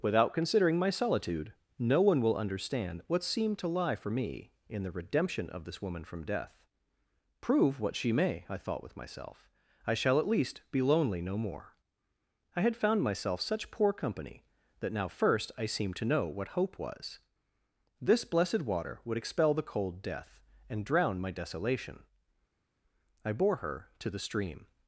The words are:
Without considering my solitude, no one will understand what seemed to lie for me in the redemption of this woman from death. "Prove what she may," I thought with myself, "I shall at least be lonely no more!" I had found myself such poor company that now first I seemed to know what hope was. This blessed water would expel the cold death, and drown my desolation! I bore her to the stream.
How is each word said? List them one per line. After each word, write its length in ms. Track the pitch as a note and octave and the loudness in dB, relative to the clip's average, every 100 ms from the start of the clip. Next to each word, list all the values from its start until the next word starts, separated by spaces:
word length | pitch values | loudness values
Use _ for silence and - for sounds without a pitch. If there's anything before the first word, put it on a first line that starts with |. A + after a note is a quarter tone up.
Without 320 | A2 A2 A#2 | 6 6 4
considering 460 | - D#3+ G#3+ F3 E3+ | 2 2 4 4 4
my 100 | F#3+ | 0
solitude, 640 | - A#3 A#2 - E2 D#2 - _ - | 0 0 2 0 -4 -4 -12 _ -4
no 240 | A#2 C#3+ | 2 6
one 200 | G3+ D#3 | 6 6
will 140 | A2+ | 4
understand 640 | F#2+ G#2 F#2+ - C3 F#2 E2+ - | 2 -2 -4 -4 -4 -4 -6 -2
what 160 | F3 | -2
seemed 360 | - - A3 G#3 | -2 -2 -2 -2
to 80 | E3+ | -2
lie 280 | F3 E3+ | -2 0
for 140 | A2 G#2 | -2 -2
me 420 | A#2 G2+ B1 - _ _ | -2 -2 -6 -12 _ _
in 160 | G#2+ | -6
the 80 | F#2 | -4
redemption 580 | F2+ E2+ C#3+ F3+ - E2 | -6 0 0 0 -4 -6
of 160 | F2+ | -8
this 160 | D#2+ - | -10 -8
woman 220 | F#2+ E2+ | -6 -6
from 220 | D#2+ E2+ | -8 -8
death. 400 | D#2+ G2+ - _ _ _ _ _ _ _ _ _ | -4 -4 -4 _ _ _ _ _ _ _ _ _
"Prove 400 | - C#4+ D3+ C3+ | 2 4 4 2
what 160 | G#2 | -4
she 160 | - A#2+ | 0 2
may," 340 | A#2 F3 E2 - | 2 2 -2 -6
I 100 | F#2+ | -6
thought 260 | - D#2 | -4 -6
with 120 | - | -6
myself, 540 | - A#1+ - - - _ _ _ _ | -12 -12 -10 -12 -14 _ _ _ _
"I 100 | - | -2
shall 240 | A2+ C3+ C#3 | 0 4 4
at 80 | E3+ | 4
least 340 | A3 B2+ - _ | 2 0 -6 _
be 100 | C3+ | 0
lonely 400 | C3 D#3+ C3+ F2+ | 4 4 4 0
no 160 | F2 G2+ | -2 -2
more!" 400 | A2 D#2 - _ _ _ _ _ _ _ _ | -4 -6 -14 _ _ _ _ _ _ _ _
I 60 | - | 0
had 160 | A3 A3+ | 0 2
found 260 | G#3+ A3 | 2 2
myself 380 | B2 F#2+ G#2 F2+ | 2 0 -2 -4
such 300 | - A3 - | -2 -4 -6
poor 200 | - G#3 | 2 2
company 540 | G3 C3 F#2 D2+ - _ _ _ _ | 2 -4 -4 -8 -12 _ _ _ _
that 140 | G2+ | -4
now 160 | G#2+ F#2 | -2 -4
first 420 | - G#3 A2 - - | 2 2 2 -2 -6
I 80 | |
seemed 320 | A2 - G2+ F2+ | -4 -2 -2 -2
to 80 | |
know 220 | A2+ D3 E2+ | 0 0 0
what 220 | E2+ G2 | -4 -4
hope 300 | - F#3+ - | -2 -2 -2
was. 400 | C#2 - - - _ _ _ _ _ _ _ _ | -8 -8 -14 -16 _ _ _ _ _ _ _ _
This 220 | C3 A#3 | 4 4
blessed 380 | - E3 F3 A3 | 4 2 2 0
water 400 | B2 F2+ - - | 0 -2 -2 -8
would 140 | A#2 A2+ | -4 -4
expel 360 | - - D#3 | -2 2 4
the 100 | D3+ | 4
cold 380 | D3 A2 F#2+ F2+ | 0 -2 -2 -4
death, 400 | F#2+ D2+ - - _ - - | -6 -6 -10 -20 _ -20 -8
and 160 | G#2+ | -6
drown 340 | G2+ D#3+ D3+ F#2 | 0 2 2 0
my 120 | F#2+ | -4
desolation! 720 | F2+ E2 E2 G#2+ C3 - - - _ _ _ _ _ _ _ _ _ _ _ | -4 -8 -4 -2 -2 -4 -14 -20 _ _ _ _ _ _ _ _ _ _ _
I 80 | A2 | -4
bore 240 | G#2+ G3 F#3 | 2 2 2
her 320 | D#2 C2+ - _ | -4 -6 -12 _
to 100 | - | -6
the 100 | G2 | -6
stream. 480 | - A2 F#2+ C2+ - _ | -4 -2 -2 -6 -16 _